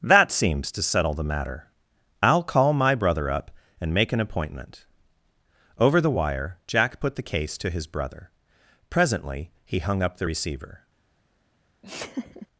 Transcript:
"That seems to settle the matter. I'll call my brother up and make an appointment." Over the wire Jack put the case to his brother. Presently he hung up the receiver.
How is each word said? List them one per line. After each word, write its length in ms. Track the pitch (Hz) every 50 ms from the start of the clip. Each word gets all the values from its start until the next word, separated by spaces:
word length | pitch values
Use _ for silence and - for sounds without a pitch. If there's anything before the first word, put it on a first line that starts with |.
| -
"That 280 | 117 185 202 175 -
seems 400 | - - 120 90 76 71 67 -
to 100 | - 104
settle 320 | 92 - - 98 82 78 76
the 100 | 76 76
matter. 440 | 76 76 73 69 - - 73 - _ _ _ _ _ _ _ _ _ _ _ -
I'll 180 | 113 147 175
call 320 | 165 - - 139 131 143 151
my 220 | 139 131 131 135
brother 340 | 117 104 90 82 78 73 67
up 220 | 69 73 - - - - _ _ _ -
and 140 | 87 80 82
make 180 | 98 110 -
an 80 | - 113
appointment." 680 | 110 - - 90 78 78 76 67 64 - - - _ _ _ _ _ _ _ _ _ _ _ _ _ _ _ _ _ _ _
Over 240 | - 113 139 151 175
the 100 | 156 156
wire 460 | 127 90 78 73 69 67 69 85 92 _ _
Jack 360 | - - 113 113 127 - -
put 180 | - 139 -
the 60 | -
case 340 | 123 - - 82 76 73 -
to 140 | - - 90
his 160 | 82 85 76 -
brother. 420 | - 76 69 67 - - 92 - _ _ _ _ _ _ _ _ _ _ _ _
Presently 600 | - 170 180 143 117 82 - 71 69 69 80 - _ _ _
he 140 | _ 98 92
hung 220 | 78 104 101 95
up 180 | 92 87 - -
the 100 | 95
receiver. 600 | 85 82 - - 87 71 69 - - - - _ _ _ _ _ _ _ _ _ _ _ _ _ _ _ _ _ _ _ _ - 196 - - - - - 269 - - - - 214 _ _